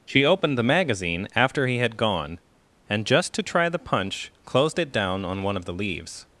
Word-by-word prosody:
She 135 +1 +5
opened 165 -5 +3
the 120 - +1
magazine 105 - +1
after 130 +3 +3
he 125 -1 0
had 120 -2 0
gone, 85 -7 -1 0.5
and 105 +1 -1
just 135 - +3
to 220 - -2
try 170 -3 +2
the 175 0 -4
punch 95 - -3
closed 155 +7 +1
it 165 -5 -1
down 100 -5 -1
on 95 +2 -5
one 100 0 -2
of 90 - -9
the 85 - -8
leaves. 90 -3 -7
115 Hz, 205 wpm, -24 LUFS, 95-140 Hz, 0.5 s, She